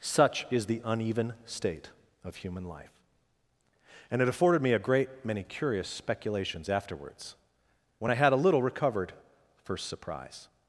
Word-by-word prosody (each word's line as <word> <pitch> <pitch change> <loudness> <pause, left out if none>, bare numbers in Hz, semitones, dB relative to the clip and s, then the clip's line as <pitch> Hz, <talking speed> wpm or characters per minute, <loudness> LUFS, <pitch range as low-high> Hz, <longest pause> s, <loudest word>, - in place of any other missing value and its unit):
Such - - +4
is 120 -4 +1
the 115 +1 -2
uneven 115 +1 -1
state 115 -9 -5 0.3
of - - -12
human 95 -1 -9
life; 85 -5 -13 1.2
and 120 - -1
it 125 - +5
afforded 175 +6 +5
me 130 -3 +3
a 110 - +4
great 130 +6 +2
many 110 -4 -4
curious 90 - -3
speculations 95 -5 -4
afterwards, 90 -6 -5 0.6
when 115 +3 0
I - - +5
had 140 +2 +6
a 130 +1 +4
little 190 -9 +6
recovered 125 - -1 0.5
first - - -6
surprise. - - -11
115 Hz, 145 wpm, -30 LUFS, 95-125 Hz, 1.2 s, had